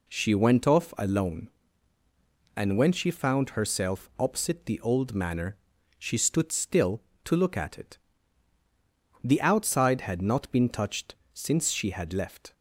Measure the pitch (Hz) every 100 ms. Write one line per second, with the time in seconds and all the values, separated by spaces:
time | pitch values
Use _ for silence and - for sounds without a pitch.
0 | _ - 110 101 117 123 143 160 - -
1 | 101 98 92 82 - _ _ _ _ _
2 | _ _ _ _ _ - 101 98 151 180
3 | 175 - 135 135 135 - 104 - 92 95
4 | - - 127 - - 170 - 110 113 127
5 | 131 98 87 85 87 - _ _ _ _
6 | - 117 - 160 156 - - 180 92 104
7 | _ _ - 170 185 - 78 - - -
8 | _ _ _ _ _ _ _ _ _ _
9 | _ _ 123 156 151 214 - 139 131 131
10 | - 90 98 131 - 127 120 - 104 -
11 | - - _ - - 156 - - 101 90
12 | 82 92 85 - - _